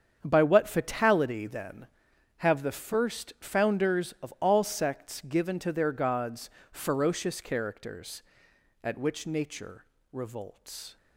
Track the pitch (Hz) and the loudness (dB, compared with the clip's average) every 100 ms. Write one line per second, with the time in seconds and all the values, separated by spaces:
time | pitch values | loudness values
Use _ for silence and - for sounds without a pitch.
0 | _ _ 151 156 156 196 - 170 - - | _ _ 4 6 8 6 6 -2 -2 2
1 | 220 190 131 113 107 117 98 - - _ | 4 6 4 -2 -6 -8 -10 -14 -18 _
2 | _ _ _ _ 170 143 139 - - 220 | _ _ _ _ 2 2 0 -6 -2 0
3 | 233 - - - - 196 214 196 190 180 | 0 -4 -14 -16 -2 2 2 4 2 2
4 | 175 - - - 180 208 208 - 151 135 | -2 -10 -14 -2 4 4 2 -2 -2 -2
5 | - - 135 160 170 185 175 160 151 131 | -12 -14 -2 0 0 -2 -2 0 0 0
6 | 131 123 120 117 - - - - - 139 | 0 0 -4 -8 -16 -20 -20 -6 -2 2
7 | 151 175 185 - - 123 107 - 113 95 | 2 0 -4 -6 -4 -4 -4 -8 -14 -12
8 | - - _ _ _ _ _ _ 117 117 | -14 -16 _ _ _ _ _ _ -8 -2
9 | 143 156 165 156 147 - 92 90 _ _ | -4 -4 -4 -2 -4 -8 -14 -16 _ _
10 | _ 127 117 117 98 _ - - - _ | _ -8 -8 -8 -12 _ -16 -14 -16 _
11 | _ | _